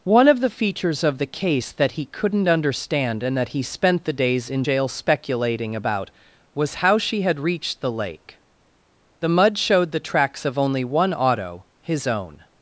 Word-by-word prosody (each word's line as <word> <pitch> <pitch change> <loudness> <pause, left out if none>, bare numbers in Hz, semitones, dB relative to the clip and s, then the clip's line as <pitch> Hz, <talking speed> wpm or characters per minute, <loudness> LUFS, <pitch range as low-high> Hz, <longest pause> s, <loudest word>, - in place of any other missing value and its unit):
One 235 +8 +7
of 295 -3 +7
the 260 0 +1
features 190 - -2
of 150 -4 +1
the 140 - -1
case 145 - -2
that 140 -3 +1
he 155 -3 -6
couldn't 205 +6 -1
understand 145 -6 0
and 130 +1 -2
that 125 -2 -1
he 140 - -3
spent 180 +6 0
the 155 - -1
days 125 -2 0
in 135 -1 -2
jail 135 0 +1
speculating 120 -6 -1
about, 105 -3 -3 0.4
was 150 0 -2
how 185 +4 +5
she 215 -1 -1
had 170 -6 0
reached 170 +3 -3
the 130 - -2
lake. 105 -9 -8 0.8
The 165 - -2
mud 195 +5 +4
showed 180 -6 +3
the 160 - -2
tracks 140 -2 -1
of 140 -4 -2
only 135 -2 0
one 160 +9 +1
auto, 95 -9 -1
his 155 -5 -4
own. 95 - -4
140 Hz, 185 wpm, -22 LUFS, 125-175 Hz, 0.8 s, One